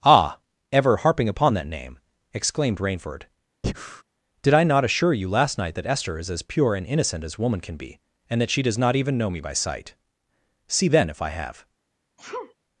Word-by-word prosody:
"Ah! - - +7 0.3
ever 135 0 +5
harping 150 -8 +2
upon 100 - +3
that - - -4
name!" 65 -5 -12 0.3
exclaimed 130 -10 -1
Rainford. 95 -3 -6 1.2
"Did 140 - +4
I 155 +2 +7
not 140 -4 +4
assure 170 +8 +3
you 95 -8 -4
last 135 +7 +1
night 90 -6 -5
that - - -7
Esther 80 - -2
is 80 +3 -9
as 85 -2 -5
pure 120 - 0
and 95 0 -6
innocent 130 - -1
as 80 - -10
woman 115 -3 -1
can 85 -1 -12
be, 65 -3 -15 0.3
and 115 0 -1
that 115 - -1
she 140 - +1
does 120 -1 0
not 125 +1 +3
even 135 -1 0
know 110 -3 -1
me 85 -2 -7
by - - -10
sight? - - -3 0.7
See, 185 - +2
then, 160 -1 +5
if - - -12
I - - -3
have - - -10
115 Hz, 190 wpm, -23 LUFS, 90-140 Hz, 1.2 s, Ah